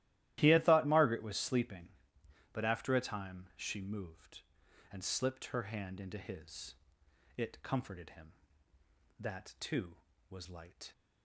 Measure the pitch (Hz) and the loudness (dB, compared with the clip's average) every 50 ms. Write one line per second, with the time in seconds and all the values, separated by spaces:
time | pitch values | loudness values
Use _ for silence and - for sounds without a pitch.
0 | _ _ _ _ _ _ _ - 151 151 160 165 160 - 160 156 123 143 151 160 | _ _ _ _ _ _ _ 6 8 8 8 8 8 8 8 8 6 6 6 6
1 | 151 117 117 104 110 107 101 - - - 131 123 120 - 98 90 85 - - - | 6 6 4 -2 -2 -6 -6 -4 -2 0 2 0 0 0 -6 -14 -14 -18 -20 -20
2 | _ _ _ - _ - - - - _ _ 110 107 110 113 - - - 131 127 | _ _ _ -20 _ -20 -20 -20 -20 _ _ -2 0 0 0 0 2 2 2 2
3 | 120 - 110 101 98 95 92 90 92 - - - - - - 104 95 98 107 104 | 2 0 -6 -6 -6 -8 -12 -14 -14 -16 -14 -10 -8 -6 -6 -6 -4 -4 -4 -6
4 | 95 85 80 - - - - - _ _ _ _ - _ - - - - - 98 | -6 -10 -12 -20 -20 -20 -20 -20 _ _ _ _ -20 _ -20 -20 -18 -12 -12 -8
5 | 92 - - - 127 131 131 - - - - 123 107 101 113 104 98 92 95 92 | -6 -4 -2 0 0 -2 -2 -4 -10 -4 -4 -4 -4 -4 -6 -6 -6 -6 -6 -8
6 | 98 95 104 98 - - 95 82 78 - - - - - - _ _ _ _ _ | -8 -8 -8 -8 -8 -8 -10 -10 -10 -14 -14 -14 -14 -14 -16 _ _ _ _ _
7 | _ _ _ _ _ _ - - 117 - - - - - 139 127 120 - 95 85 | _ _ _ _ _ _ -6 -6 -6 -6 -6 -16 -4 -2 -2 -2 -2 -4 -12 -12
8 | 85 - - 82 80 78 - _ _ _ _ _ _ _ _ _ _ _ _ _ | -12 -14 -16 -18 -20 -20 -20 _ _ _ _ _ _ _ _ _ _ _ _ _
9 | _ _ _ - 107 110 95 92 - - - _ - - 165 127 92 85 82 - | _ _ _ -8 -6 -6 -6 -6 -12 -16 -12 _ -6 -2 -2 -2 -2 -4 -12 -20
10 | _ _ _ _ _ _ 95 92 85 87 90 85 82 90 _ _ - - - _ | _ _ _ _ _ _ -12 -12 -12 -12 -12 -14 -14 -16 _ _ -18 -18 -18 _
11 | _ _ _ _ | _ _ _ _